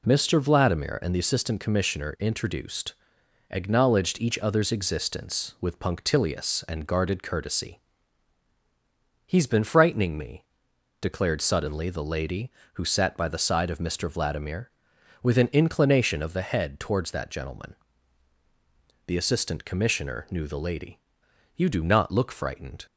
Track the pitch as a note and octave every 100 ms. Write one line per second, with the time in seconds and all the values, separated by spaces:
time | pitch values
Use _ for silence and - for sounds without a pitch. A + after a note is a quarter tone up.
0 | A2 B2 - D#3+ C#3 D3 C3 D#2+ C#2 -
1 | F2 F2+ - B2 - G#2+ - G#2 F#2 D2+
2 | D2 - G#2+ G#2+ G#2+ C#2+ - - - _
3 | _ _ _ _ _ F#2+ F2+ A#2 C3 G#2
4 | F#2 - A#2 - G#2+ G#2+ G#2 A2 F#2 D#2+
5 | - C#2+ - - - - F2+ - F#2 E2+
6 | - D3 F2+ - - - - D#2 D2+ F2+
7 | F#2 F#2+ - D#2+ C#2+ - - - _ _
8 | _ _ _ _ _ _ _ _ _ _
9 | _ _ _ F#3 C#3 A2 A2 E3 E3 -
10 | F#2 D2+ B1 - _ _ _ _ _ _
11 | G2 - F2+ D#2 - F2+ D2 D2+ E2+ F2
12 | D2+ D#2+ D#2+ F2+ B2 _ _ - F2 -
13 | F#2 - E2 D#2+ - E2+ E2+ E2+ E2 -
14 | E2+ E2+ D2 D2 D2 E2 A#2+ _ _ _
15 | _ _ B2+ A#2+ A#2+ C#3+ D#3+ - C#3 C3+
16 | A2+ D#2 E2+ F#2 F#2 A#2 D#2+ C#2 - G2
17 | E2 D#2+ - - C2+ A#1+ - - _ _
18 | _ _ _ _ _ _ _ _ _ _
19 | - F2 - A#2+ - D#2+ - F#2 A2+ -
20 | C#2 A#1+ - F2+ D2+ D2 E2+ E2 - -
21 | _ _ _ _ _ - F3 G2+ D#2+ G#2+
22 | - G#2 B2+ - C#2 C2 - - -